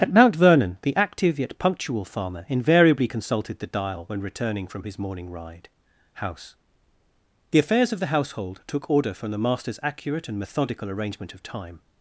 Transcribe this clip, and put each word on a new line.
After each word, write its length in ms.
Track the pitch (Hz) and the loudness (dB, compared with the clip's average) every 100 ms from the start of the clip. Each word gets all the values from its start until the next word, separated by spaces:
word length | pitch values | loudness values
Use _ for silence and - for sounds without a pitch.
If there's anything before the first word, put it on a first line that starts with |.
At 100 | 185 | 4
Mount 240 | 190 247 | 6 6
Vernon 420 | 160 180 156 95 92 | 8 8 8 4 -2
the 140 | 143 | -2
active 420 | 156 202 - 180 143 | 0 0 0 0 0
yet 220 | 123 - | -6 -2
punctual 460 | 185 185 - 113 | -2 -2 -4 -4
farmer 420 | 95 - 92 90 90 | -4 -6 -6 -8 -4
invariably 580 | 127 123 170 165 135 123 | -2 4 8 8 6 0
consulted 540 | 117 - 110 - 95 | -2 -2 -4 -4 -8
the 80 | 101 | -6
dial 400 | 107 98 87 | -4 -4 -6
when 160 | 82 101 | -8 -6
returning 460 | 98 - 117 104 92 | -6 -6 -4 -4 -6
from 160 | 101 | -10
his 160 | 104 95 | -10 -8
morning 320 | 98 92 87 | -8 -8 -10
ride, 380 | 87 82 82 - _ _ _ _ | -12 -12 -16 -20 _ _ _ _
house. 420 | - 98 80 - _ _ _ _ _ _ _ _ _ _ | -10 -10 -10 -18 _ _ _ _ _ _ _ _ _ _
The 80 | 156 | 2
affairs 340 | 147 233 240 | 4 2 2
of 60 | 190 | 0
the 140 | 165 | -2
household 480 | 151 139 - 92 92 - | -2 -2 -6 -8 -10 -6
took 240 | 143 - | -6 2
order 240 | 147 127 | 2 2
from 160 | 87 110 | -6 -6
the 80 | 104 | -2
master's 400 | 117 123 - 107 | 0 -2 -4 -6
accurate 460 | 147 139 147 156 - | -8 -6 -6 -6 -6
and 100 | 101 | -8
methodical 520 | 98 - 139 - 104 | -4 -2 -2 -4 -6
arrangement 420 | 98 104 95 92 | -4 -6 -6 -12
of 80 | 95 | -14
time. 400 | - 113 87 85 _ _ | -12 -10 -10 -16 _ _